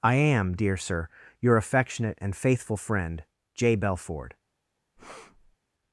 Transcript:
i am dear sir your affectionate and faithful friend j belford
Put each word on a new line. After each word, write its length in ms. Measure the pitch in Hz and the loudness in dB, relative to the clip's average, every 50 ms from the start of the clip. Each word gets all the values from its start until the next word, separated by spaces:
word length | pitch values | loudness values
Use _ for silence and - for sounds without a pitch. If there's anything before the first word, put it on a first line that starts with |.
| - | 4
i 120 | 113 123 | 4 4
am 400 | 135 147 151 139 113 98 92 90 | 4 4 4 4 2 2 0 0
dear 220 | 87 110 98 95 | 0 0 0 0
sir 320 | 90 - - 92 82 82 - _ - - - _ _ | -2 -4 -4 -4 -4 -4 -6 _ -20 -20 -20 _ _
your 160 | - 123 117 | 2 4 4
affectionate 600 | 113 - - - 131 127 - - - 117 110 - _ | 4 2 2 0 0 0 0 -4 -4 -4 -4 -4 _
and 120 | - 98 95 | -6 -6 -6
faithful 440 | - - 131 131 123 - - 107 101 | 0 2 2 2 2 0 -6 -6 -6
friend 460 | - - 110 98 87 82 82 82 - _ _ _ _ _ _ | -4 -2 -2 -2 -2 -4 -6 -8 -12 _ _ _ _ _ _
j 220 | - 120 120 113 | 0 2 2 2
belford 580 | 101 98 101 92 90 - - 82 73 62 - - _ _ _ _ _ _ _ _ _ _ _ _ _ - - - - - - _ _ _ _ _ _ _ _ _ _ _ _ | 2 0 -2 -2 -4 -6 -10 -10 -10 -10 -14 -18 _ _ _ _ _ _ _ _ _ _ _ _ _ -20 -20 -20 -20 -20 -20 _ _ _ _ _ _ _ _ _ _ _ _